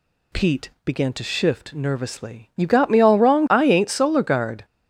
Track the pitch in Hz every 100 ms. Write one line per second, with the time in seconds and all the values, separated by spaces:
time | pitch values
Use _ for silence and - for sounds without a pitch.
0 | _ _ _ - 190 135 - _ - 139
1 | 135 127 127 - 175 123 - 151 139 135
2 | 123 - 110 113 - - 175 240 285 226
3 | 226 208 233 294 311 214 302 175 202 -
4 | 277 311 - 131 113 113 - _